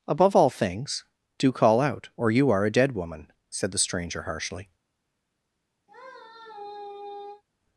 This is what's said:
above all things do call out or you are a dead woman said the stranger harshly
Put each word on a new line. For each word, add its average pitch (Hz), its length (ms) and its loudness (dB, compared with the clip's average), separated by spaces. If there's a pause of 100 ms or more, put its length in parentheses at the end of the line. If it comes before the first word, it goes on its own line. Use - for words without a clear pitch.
above 185 280 4
all 165 140 8
things 104 560 -6 (320)
do 131 140 4
call 113 280 4
out 127 380 -4
or 113 140 0
you 131 180 4
are 101 160 2
a 107 60 0
dead 123 220 4
woman 82 380 -8 (180)
said - 220 -6
the 98 80 -4
stranger 85 440 -4
harshly 87 460 -10 (3000)